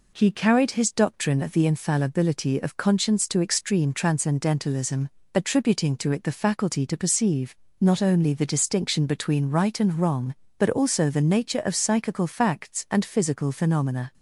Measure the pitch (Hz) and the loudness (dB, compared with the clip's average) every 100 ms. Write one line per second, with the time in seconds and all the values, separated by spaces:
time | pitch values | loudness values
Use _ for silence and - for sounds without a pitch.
0 | _ - 208 - 214 240 269 - 226 - | _ 2 2 4 2 4 2 0 -2 2
1 | 208 _ 156 139 165 165 160 156 - 147 | 0 _ -2 0 0 2 2 0 0 0
2 | 139 175 170 151 139 135 - - 202 202 | 0 0 0 0 -2 -2 -4 -2 0 0
3 | - 208 - 185 170 - - 190 147 139 | 2 0 0 -2 0 -2 0 0 0 0
4 | 170 156 156 143 156 151 147 135 131 135 | 0 0 0 0 0 -2 -2 -4 -2 -4
5 | 139 - - 190 - 277 240 196 151 135 | -4 -8 -4 -4 0 0 2 0 0 -2
6 | 147 143 - - 208 208 185 - 135 165 | -2 -2 -4 -2 -2 0 -2 -2 -4 -4
7 | 175 - 220 143 131 - - _ 185 185 | -2 0 0 0 -4 -12 -20 _ 2 4
8 | 196 180 156 143 147 147 - 196 175 - | 2 2 2 0 -2 -2 0 -2 -2 -2
9 | 143 147 - 147 139 156 202 214 208 160 | 0 -2 0 0 0 0 0 0 0 2
10 | 175 135 127 - - _ 208 - 269 - | 0 0 -4 -8 -18 _ 0 2 0 2
11 | 151 147 151 202 240 254 196 - - 220 | 0 2 2 2 0 -4 -4 -2 0 0
12 | - 190 175 - 226 147 - - - 202 | 0 -4 -6 0 0 0 -8 -12 -2 -2
13 | - - 156 143 143 135 165 160 135 127 | 0 -2 -2 -2 -4 0 0 0 0 -4
14 | 127 _ | -8 _